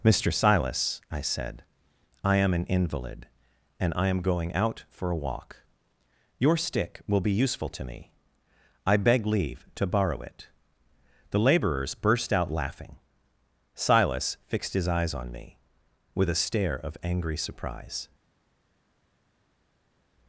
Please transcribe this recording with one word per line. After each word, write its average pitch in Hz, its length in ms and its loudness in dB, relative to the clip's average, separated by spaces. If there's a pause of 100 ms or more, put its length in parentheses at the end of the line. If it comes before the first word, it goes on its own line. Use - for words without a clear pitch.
"Mister 104 280 4
Silas," 82 680 0 (100)
I 73 100 -4
said, 58 420 -6 (600)
"I 98 140 4
am 98 160 2
an 87 120 0
invalid, 64 640 -2 (520)
and 85 160 0
I 90 120 0
am 92 140 0
going 87 320 -2
out 110 340 -2
for - 240 -6
a 85 60 -2
walk. 67 480 -8 (720)
Your 156 180 4
stick - 520 -4
will 101 120 4
be 104 220 0
useful - 280 -2
to - 140 -10
me. 58 280 -12 (760)
I 101 100 6
beg 110 300 4
leave 95 480 0
to 98 120 0
borrow 87 360 0
it." - 260 -16 (840)
The 104 100 4
laborers 104 540 2
burst - 380 2
out 87 180 2
laughing. 73 480 -6 (760)
Silas 87 600 2 (100)
fixed - 260 -4
his 87 160 0
eyes 85 260 0
on 62 180 -8
me 57 260 -14 (560)
with 95 140 2
a 82 60 -2
stare 90 420 -2
of 76 260 -8
angry 85 340 -2
surprise. - 720 -10 (2250)